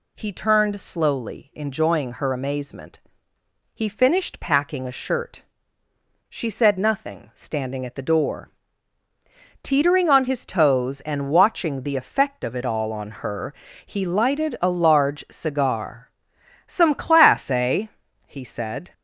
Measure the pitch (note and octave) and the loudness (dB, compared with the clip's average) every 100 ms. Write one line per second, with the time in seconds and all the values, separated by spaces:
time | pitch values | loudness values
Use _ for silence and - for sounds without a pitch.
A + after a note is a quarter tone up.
0 | _ - G#3+ F#3+ G#3+ G#3+ G#3 G3+ - E3+ | _ -8 -8 -4 2 2 2 -2 -6 0
1 | D#3 C#3 A2 D#2+ - - D3 C3+ D#3+ E3 | 2 2 -4 -10 -14 -8 -6 0 2 2
2 | B2+ A#2 C#3 B2+ C3+ D3 C#3+ G2 D#2+ - | -2 -4 -2 -2 -2 -4 -6 -10 -16 -20
3 | _ _ _ _ _ _ _ _ A3 - | _ _ _ _ _ _ _ _ -6 2
4 | B3+ F4+ - - - C#3+ C#3+ C3+ B2+ - | 2 4 -2 -8 0 0 0 -6 -6 -8
5 | - D#3 - - _ _ _ _ _ _ | -2 -2 -2 -12 _ _ _ _ _ _
6 | _ _ _ - A3+ - G#3+ F#3 G#3+ G#3 | _ _ _ -6 -4 4 2 4 -2 -2
7 | - F#2 - - - D3 C3 C3 B2 - | -8 -14 -16 -12 -6 -4 -4 -6 -6 -6
8 | C3 D#3+ C#3 F2 - _ _ _ _ _ | 0 2 2 -4 -12 _ _ _ _ _
9 | _ _ _ _ - _ - C4+ E4 F#4 | _ _ _ _ -20 _ 0 2 4 2
10 | F4 C#4 B3+ C4 - F#3+ D3+ C3 B2 C#3 | 4 2 2 -4 -2 2 4 4 0 -6
11 | - C#3+ C#3 D#3+ G#3+ - E3 C#3 C3 C#3 | -4 -4 2 4 4 2 -4 -4 -4 -4
12 | - - C#4 _ B2 B2 B2 A2 A2 G#2+ | -4 -2 -2 _ -6 -4 -2 -2 -2 -4
13 | G#2 G#2 A2 G2+ G#2+ - - - - G3+ | -8 -6 -6 -4 -8 -10 -20 -20 -8 -4
14 | F3+ F#3 A#3+ C#4+ B3+ - F#3 F3+ E3 D3+ | -2 0 0 0 -4 0 -2 2 4 4
15 | C#3 D3 - - D#3+ C#3+ C3+ A2+ G#2 A#2 | 2 -2 -8 -4 -2 0 0 -2 -6 -12
16 | - _ _ _ _ _ _ - E4 - | -20 _ _ _ _ _ _ 2 2 2
17 | - D#4+ A3 A#2 - B2 B2 D#3+ A3 _ | 4 6 6 6 0 0 2 0 -4 _
18 | _ _ _ C#3 C3 - A2 A#2+ F3+ _ | _ _ _ -12 -10 -6 -6 -6 -10 _